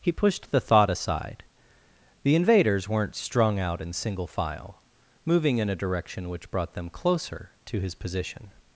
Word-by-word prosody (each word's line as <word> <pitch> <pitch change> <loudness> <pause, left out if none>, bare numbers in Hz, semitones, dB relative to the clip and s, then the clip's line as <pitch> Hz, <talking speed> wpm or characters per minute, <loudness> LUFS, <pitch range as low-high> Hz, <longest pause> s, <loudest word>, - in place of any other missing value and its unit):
He 175 - +2
pushed 200 +2 0
the 135 - +5
thought 105 -4 +6
aside. 90 - -4 0.8
The 140 +2 +5
invaders 165 - +5
weren't 110 -2 -1
strung 110 -4 +1
out 90 -2 -3
in 85 +2 -8
single 95 -1 -4
file, - - -6 0.4
moving 155 -7 +3
in 105 -2 0
a 100 - -1
direction 90 0 -5
which 90 -1 -9
brought - - -3
them 85 -1 -8
closer 175 - -2
to - - -4
his 95 -1 -5
position. 95 +5 -7
105 Hz, 165 wpm, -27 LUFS, 90-145 Hz, 0.8 s, thought